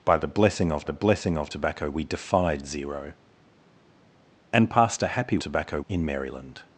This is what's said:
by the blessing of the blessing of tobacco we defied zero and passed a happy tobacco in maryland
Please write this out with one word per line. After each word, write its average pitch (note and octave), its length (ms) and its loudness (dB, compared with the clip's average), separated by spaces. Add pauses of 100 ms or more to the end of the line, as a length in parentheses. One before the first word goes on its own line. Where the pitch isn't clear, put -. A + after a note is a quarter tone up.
by E2+ 120 6
the D#2 100 -2
blessing F#2+ 440 2
of D2+ 140 -4
the D2+ 100 -6
blessing F#2+ 440 2
of D2 140 -6
tobacco D#2 420 -4
we D#2 140 -4
defied E2 600 0
zero C#2+ 480 -8 (1400)
and A2+ 180 6
passed A#2 320 4
a F#2+ 60 0
happy A#2 300 0
tobacco D2+ 500 -2
in F2 160 -2
maryland C2+ 580 -6 (160)